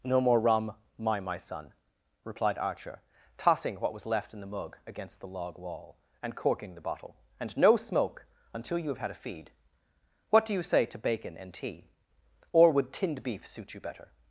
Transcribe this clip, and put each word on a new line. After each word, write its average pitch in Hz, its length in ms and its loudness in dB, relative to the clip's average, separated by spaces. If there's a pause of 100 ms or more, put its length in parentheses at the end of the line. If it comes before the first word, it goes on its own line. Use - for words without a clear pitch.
"No 127 160 2
more 123 200 4
rum, 110 360 2 (220)
my 110 220 0
my 92 180 -4
son," 78 380 -12 (480)
replied 107 340 -2
Archer, - 460 -6 (340)
tossing 110 420 2
what 107 140 0
was 107 140 -10
left 110 260 -2
in 107 80 -12
the 98 80 -10
mug 95 260 -6 (120)
against 98 320 -12
the 95 80 -12
log 90 320 -8
wall, 85 400 -10 (240)
and 120 120 -6
corking 110 380 -2
the 85 160 -8
bottle, - 280 -8 (220)
"and 113 160 -8
no 196 220 6
smoke 127 480 -2 (260)
until 139 280 -4
you 156 100 -4
have 127 80 -4
had 101 140 -6
a - 100 -16
feed. 90 300 -10 (800)
What 220 140 8
do 220 100 -2
you 180 80 2
say 147 240 4
to - 100 -14
bacon 107 400 -2
and 95 160 -12
tea! - 380 -10 (600)
Or 165 200 10
would 139 200 2
tinned 156 300 -4
beef 113 240 -6
suit - 300 -14
you 101 60 -12
better?" - 300 -10 (200)